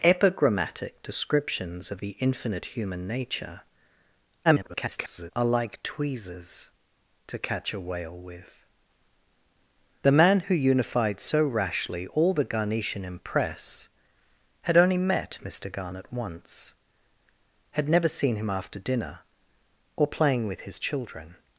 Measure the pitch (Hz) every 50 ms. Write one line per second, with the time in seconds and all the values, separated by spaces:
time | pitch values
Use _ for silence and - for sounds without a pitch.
0 | - 175 180 180 - 185 185 - 151 123 104 95 82 - - - - - _ _
1 | - - - - - _ 147 147 147 - - - 95 87 87 90 90 - 101 92
2 | 101 101 101 - 131 131 127 - - 120 101 87 - - - 117 107 95 92 90
3 | 90 95 113 131 123 - - - - 78 85 - - _ _ _ _ _ _ _
4 | _ _ _ _ _ _ _ _ _ 165 151 - - - - - - - - -
5 | - - - - 87 82 _ 120 120 120 120 120 120 110 - - - - - -
6 | 147 143 135 117 101 90 87 90 87 - - - - - _ _ _ _ _ _
7 | _ _ _ _ _ - - 113 - - 110 - - - - 98 90 90 90 87
8 | 85 82 87 90 90 90 87 87 87 - - _ _ _ _ _ _ _ _ _
9 | _ _ _ _ _ _ _ _ _ _ _ _ _ _ _ _ _ _ _ _
10 | - 139 139 151 165 185 202 190 - - 190 156 131 131 135 131 123 - - 127
11 | 113 107 101 - - - - 151 156 143 117 110 98 92 - - - - 92 87
12 | 92 - - 151 165 185 180 156 131 - - 110 107 104 107 113 104 - - 101
13 | 92 90 90 87 _ - - 147 117 82 80 - - - - - - _ _ _
14 | _ _ _ _ _ _ _ _ _ _ _ _ - - 165 170 180 185 185 180
15 | 185 185 190 - 85 - - - - 98 - - - 98 - 98 92 90 90 92
16 | - - 120 120 117 95 85 82 _ - - - - - - _ _ _ _ _
17 | _ _ _ _ _ _ _ _ _ _ _ _ _ _ - - 143 147 160 175
18 | 170 160 - - - 127 113 104 110 104 98 95 92 - - 117 - - 131 120
19 | 90 73 76 - _ _ _ _ _ _ _ _ _ _ _ _ _ _ _ -
20 | 151 143 - - 156 143 131 123 113 104 95 - - 98 - - - - - 135
21 | 123 104 - 82 80 80 87 _ _ _ _